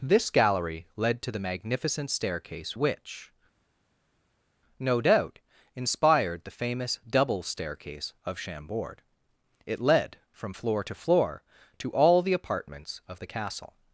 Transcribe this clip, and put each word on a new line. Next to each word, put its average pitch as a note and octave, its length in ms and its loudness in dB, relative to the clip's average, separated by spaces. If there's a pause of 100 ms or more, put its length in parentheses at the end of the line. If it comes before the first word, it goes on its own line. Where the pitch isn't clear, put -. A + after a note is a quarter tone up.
This D#3 280 4
gallery F2+ 640 2
led A#2+ 260 0
to B2 100 -6
the G2+ 140 -6
magnificent A2+ 640 -4
staircase - 680 -6
which, - 600 -4 (1500)
no B2+ 220 0
doubt, D#3+ 380 2 (360)
inspired B2+ 720 2
the - 120 -16
famous A#2+ 480 -4
double A2+ 360 2
staircase D2+ 720 -8 (100)
of F#2 160 -6
Chambord. F2+ 640 -8 (640)
It A2 160 -4
led, C3+ 340 2 (140)
from G2 240 -8
floor G#2+ 320 0
to - 100 -8
floor, C3 480 2 (380)
to C3 120 -6
all F3 300 6
the F#3 120 0
apartments - 760 -6
of F2+ 100 -12
the - 100 -10
castle. - 460 -8 (200)